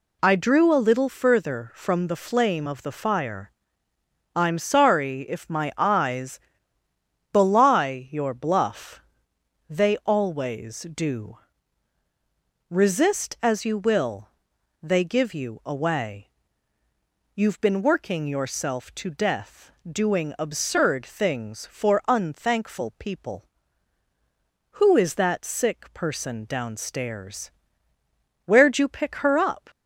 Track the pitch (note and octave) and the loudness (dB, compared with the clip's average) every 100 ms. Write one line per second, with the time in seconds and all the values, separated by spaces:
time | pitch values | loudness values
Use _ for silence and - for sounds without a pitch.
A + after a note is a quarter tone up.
0 | _ _ F#3 F#3+ A#3 C#4+ E4 D4 A3 A3+ | _ _ 2 2 4 4 6 4 4 2
1 | C4 - B3+ A#3+ D#3 A#2+ A#2 - - F3 | 0 0 2 2 0 -8 -10 -8 -2 -2
2 | F3 E3+ - A#3+ A3+ E3 D3 C#3 D3 - | -2 -6 -2 0 0 0 -6 -6 -10 -6
3 | G#3+ G3 B2+ G2+ G2 _ _ _ _ _ | -2 -2 -2 -8 -14 _ _ _ _ _
4 | _ _ _ E3+ E3+ E3+ - C#4 C#4+ E3+ | _ _ _ -2 0 -2 0 4 6 4
5 | C#3 C3 C3 F3 - D#3+ D3 - F3+ G3+ | -2 -8 -8 -10 -6 -4 -4 0 2 2
6 | C3+ B2+ C3 - _ _ _ _ _ _ | 0 -4 -8 -14 _ _ _ _ _ _
7 | _ _ _ G#3 F#3+ G#3+ C#4 A3 C#3 C3 | _ _ _ 4 4 6 6 4 0 -6
8 | B2+ D3+ C#3 B2+ D3+ F#3 G#2+ - - - | -8 -6 -4 -4 0 2 0 -4 -20 -20
9 | _ _ _ _ _ _ _ D3+ G#3 G#3 | _ _ _ _ _ _ _ 0 2 2
10 | - G#3 G3 D3 B2+ A2 A2+ - E3+ D#3 | 0 2 0 -2 -4 -6 -10 -14 -14 -4
11 | D#3+ A#2+ G#2+ A#2 _ _ _ _ _ _ | -4 -4 -8 -16 _ _ _ _ _ _
12 | _ _ _ _ _ _ _ F3 G3+ F#3 | _ _ _ _ _ _ _ 2 2 4
13 | F4 G4+ - - A#3+ A3 A3+ G#3+ G#3 G#3 | 2 2 -8 -2 -2 0 -4 -2 0 0
14 | B2+ G2+ G2+ _ _ _ _ _ D#3 F#3 | 0 -6 -14 _ _ _ _ _ 0 0
15 | F3 B3 A#3+ D#3 B2 A2 C3 C#3 E3 D#3 | 2 0 0 -4 -8 -8 -8 -2 0 0
16 | A2 G2+ - _ _ _ _ _ _ _ | -4 -10 -20 _ _ _ _ _ _ _
17 | _ _ _ - G#3 - G#3 G3 A3+ F4+ | _ _ _ 0 0 2 0 2 2 0
18 | - E3+ D3 C#3 C3 - D3+ B2+ - - | -2 -4 -2 -4 -4 -4 -4 -6 -10 -10
19 | F#3+ D3 G#3 A2+ - - - _ E3+ F3+ | -10 -2 -2 -2 -8 -20 -20 _ -10 -2
20 | G#3+ F#3+ D#3 - D#3 D3+ - F4 B3 C3+ | 0 0 -2 -6 -6 -6 -2 2 2 0
21 | - - G3 B2+ A2 G#2+ - - G#3 G3+ | -8 -2 -2 -2 -8 -14 -18 -2 2 2
22 | - B3 E3+ - A#3 A3+ G#3+ - A2+ _ | 2 0 0 -4 -2 -2 -4 -8 -8 _
23 | G#3 F#3 - G2 _ _ _ _ _ _ | -10 -10 -10 -12 _ _ _ _ _ _
24 | _ _ _ _ _ _ _ - G4+ E4 | _ _ _ _ _ _ _ 2 4 6
25 | F3 - F3+ E3+ - - A3+ - - - | 2 0 -2 -2 -8 -2 -2 -2 -16 -6
26 | E3 - C#3 A2+ G#2+ C3 A#2+ G#2+ - C#3+ | -6 -6 -8 -10 -6 -6 -6 -10 -10 -8
27 | B2 A2 F#2+ - - _ _ _ _ _ | -8 -8 -12 -16 -16 _ _ _ _ _
28 | _ _ _ _ - A3+ C#4+ A#3+ C#4 - | _ _ _ _ 4 6 6 4 -2 -2
29 | D4 - C#4+ C#4+ F4+ - _ _ | -6 -2 0 2 0 -4 _ _